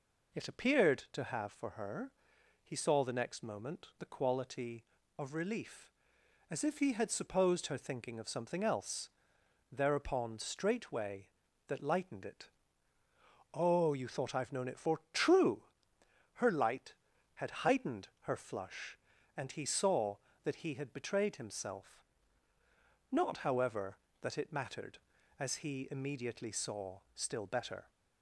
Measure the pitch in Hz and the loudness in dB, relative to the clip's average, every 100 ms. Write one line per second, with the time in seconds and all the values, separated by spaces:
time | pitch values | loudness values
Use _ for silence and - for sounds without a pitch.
0 | _ _ _ 160 - - 247 285 175 127 | _ _ _ -8 -8 -2 4 6 6 4
1 | - - 135 117 104 - 107 - 202 131 | -2 -6 -4 -2 -4 -6 -8 -6 -6 -6
2 | 262 _ _ _ _ _ _ - - 143 | -8 _ _ _ _ _ _ -2 4 4
3 | 127 123 120 - 117 104 120 180 - _ | 4 0 -2 -4 -8 -8 -8 -10 -14 _
4 | 175 - 131 131 123 - 120 117 _ _ | -14 -2 0 0 -2 -6 -8 -8 _ _
5 | _ - 139 156 180 220 - - - _ | _ -10 -6 -4 -4 -4 -6 -14 -20 _
6 | _ _ _ _ _ 151 302 - 285 220 | _ _ _ _ _ -2 -2 2 0 2
7 | 220 - - 185 185 180 - 135 - 127 | 0 0 0 4 4 4 0 -6 -4 -6
8 | 123 113 107 131 117 175 214 117 - - | -6 -8 -6 -6 -4 -2 0 0 -2 -8
9 | - _ _ _ _ _ _ 120 139 143 | -8 _ _ _ _ _ _ 0 2 2
10 | - 131 117 110 - - 196 240 - 123 | 0 -2 -2 -6 -8 0 0 0 -2 -4
11 | 101 98 98 _ _ _ - 143 143 180 | -4 -6 -14 _ _ _ -8 -4 0 0
12 | 185 101 98 - - _ _ _ _ _ | 0 -10 -12 -14 -20 _ _ _ _ _
13 | _ _ - - _ 147 175 175 165 139 | _ _ -20 -20 _ 2 4 6 4 2
14 | 123 - 123 135 127 131 127 - 160 156 | -2 -2 0 -2 -2 -2 -4 -2 0 0
15 | _ - - 370 240 104 - _ _ _ | _ 2 8 8 8 4 -8 _ _ _
16 | _ _ _ - 240 160 113 131 - - | _ _ _ 2 2 4 2 2 -10 -20
17 | _ _ _ - 143 - - 262 170 107 | _ _ _ -8 -6 2 4 4 2 -6
18 | 92 _ - 123 - 110 95 - - - | -10 _ -4 -4 -4 -8 -6 -10 -12 -14
19 | _ _ _ - 131 - 135 - 196 160 | _ _ _ -8 -8 -6 -2 2 4 4
20 | 104 101 _ _ 156 - 165 127 135 143 | 2 -2 _ _ -4 -2 -4 -4 -6 -8
21 | - 196 208 - 110 - 107 98 - - | 0 2 2 -2 -8 -6 -6 -6 -12 -20
22 | _ _ _ _ _ _ _ _ _ _ | _ _ _ _ _ _ _ _ _ _
23 | _ 269 339 - 151 127 127 107 98 - | _ 0 0 0 0 2 2 0 -6 -8
24 | _ _ 127 156 147 147 123 - 101 - | _ _ -6 -4 -4 -6 -6 -8 -10 -14
25 | _ _ _ _ 135 - 151 135 135 135 | _ _ _ _ -4 -4 -4 -4 -4 -4
26 | 135 143 120 110 117 - - 104 95 95 | -4 -2 -4 -4 -6 -4 -4 -4 -6 -10
27 | _ - - 123 98 123 - 98 - _ | _ -8 -4 -4 0 -2 -2 -10 -12 _
28 | _ _ | _ _